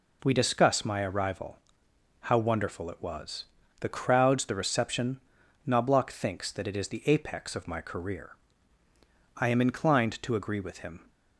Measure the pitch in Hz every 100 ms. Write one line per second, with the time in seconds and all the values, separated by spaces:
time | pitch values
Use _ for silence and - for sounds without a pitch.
0 | _ _ 135 127 117 - 156 - 113 101
1 | 98 98 98 92 - - _ _ _ _
2 | _ _ - 120 113 110 101 - 85 -
3 | 87 78 - - - _ _ _ 110 -
4 | - 127 131 131 - 98 - - 120 -
5 | 123 135 _ _ _ _ - 123 123 135
6 | - - 117 90 - - 101 101 95 110
7 | - 151 - - - - - 82 - 92
8 | 92 87 - - _ _ _ _ _ _
9 | _ _ _ - 120 120 123 - 160 139
10 | 113 - - 110 - 104 92 - 90 82
11 | - _ _